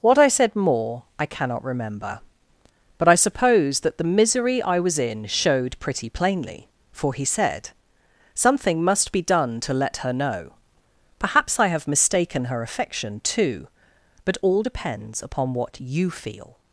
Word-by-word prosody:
What 245 +4 +6
I 295 -1 +9
said 240 -4 +3
more 120 - -1 0.2
I 150 - -1
cannot 130 -5 -5
remember, 115 -5 -7 0.8
but 165 - -1
I 170 - +11
suppose 200 - +4
that 160 - -3
the 165 +1 -1
misery 240 +4 +3
I 180 -5 0
was 175 -2 0
in 110 -5 -4
showed 125 +5 0
pretty 120 -5 -6
plainly, 175 -3 -4 0.2
for 140 -2 -3
he 140 +2 -7
said, 200 +10 -1 0.6
'Something 240 -10 +2
must 195 +3 +3
be 190 - 0
done 160 -10 0
to 135 +3 -3
let 135 +1 -2
her 125 - -4
know; 140 +3 -4 0.7
perhaps 300 -3 +2
I 225 - +6
have 160 -4 -4
mistaken 145 -1 +3
her 125 -2 -5
affection, 110 -2 -6
too; - - -1 0.6
but 190 - -1
all 195 +2 +2
depends 110 - -7
upon 130 -2 -5
what 120 0 -6
you 160 +8 -3
feel.' 110 -9 -13
155 Hz, 160 wpm, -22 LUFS, 125-195 Hz, 0.8 s, I